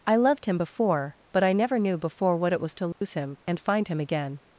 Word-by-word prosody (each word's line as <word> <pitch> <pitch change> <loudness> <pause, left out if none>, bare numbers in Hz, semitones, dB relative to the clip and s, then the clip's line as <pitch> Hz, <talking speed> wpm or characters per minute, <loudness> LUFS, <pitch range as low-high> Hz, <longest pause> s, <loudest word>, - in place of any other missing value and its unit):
I 215 - +6
loved 270 +5 +4
him 190 -5 +1
before, 170 -5 -1 0.2
but 190 0 +4
I 185 - +5
never 240 +6 +2
knew 195 -5 +1
before 170 +2 0
what 175 +1 +1
it 170 - 0
was 160 -2 -3
to 180 -3 -3
lose 195 +3 -5
him 140 -3 -6
and 175 -1 -2
find 205 0 +1
him 160 -3 -3
again. 145 -2 -3
175 Hz, 250 wpm, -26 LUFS, 160-200 Hz, 0.2 s, I